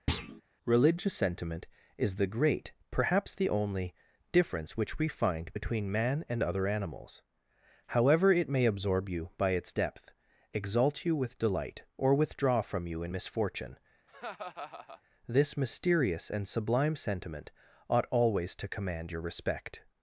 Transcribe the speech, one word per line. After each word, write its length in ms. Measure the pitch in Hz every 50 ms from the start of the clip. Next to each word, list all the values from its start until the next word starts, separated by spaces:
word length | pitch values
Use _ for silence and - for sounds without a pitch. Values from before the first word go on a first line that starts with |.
| _ - - - - - - - _ _ _ _ _
Religious 480 | 117 117 120 127 160 175 170 - 202
sentiment 540 | - - - 92 87 - 87 82 82 85 - - _ _ _ _ _
is 200 | - 127 104 95
the 100 | 101 101
great, 460 | 95 107 113 147 156 101 - - - - _ _ _
perhaps 440 | - - 127 - 175 196 - - -
the 140 | - 196 -
only 460 | - 104 104 104 98 95 92 90 _ _ _ _ _ _ _ _
difference 440 | - 175 170 - - - 156 - -
which 220 | - 110 - - -
we 100 | 156 156
find 460 | - - - 98 82 80 85 -
between 400 | - 104 - - 120 110 104 98
man 320 | 98 107 113 123 139 151 - -
and 120 | 123 117
other 240 | 98 82 87 98 95
animals. 560 | 98 104 107 101 85 67 50 53 - - - _ _ _ _ _ _ _ _ _ _ _ _ _
However 440 | - - 123 120 135 156 165 185 196
it 180 | 185 175 165 -
may 160 | 139 131 123
absorb 440 | 117 104 98 95 101 92 92 95 95
you 200 | 87 82 80 - _
by 140 | - 98 95
its 200 | 92 90 - -
depth, 400 | - 107 95 80 - - - - _ _ _ _ _ _ _ _ -
exalt 500 | 107 98 98 98 117 127 147 147 - -
you 120 | 170 160
with 220 | 147 127 117 -
delight, 460 | _ 113 107 95 82 71 65 - - - _ _
or 160 | - - 135 139
withdraw 480 | 143 151 - - - 139 131 123 113
from 260 | 104 - - 92 87
you 160 | 85 82 82 85
in 100 | 87
misfortune, 680 | 92 92 - - - 113 107 92 - - - 60 64 - _ _ _ _ _ _ - - - 226 190 - 196 180 - 175 147 151 156 - - - - - _ _ _ _ _ -
this 280 | 117 135 147 - -
mysterious 760 | 143 135 - - - - 175 175 170 139 98 82 82 - -
and 180 | - 104 101 -
sublime 480 | - 117 107 113 117 127 143 156 160
sentiment 560 | - - 110 101 90 - 85 78 73 73 - _ _ - - _ _ _ -
ought 180 | 120 120 - -
always 460 | - 120 120 117 104 92 87 92 -
to 120 | - - 95
command 440 | - - 98 92 87 80 82 82
your 100 | 82 82
respect. 600 | 82 85 - - - - 80 82 _ - - - - _ _ _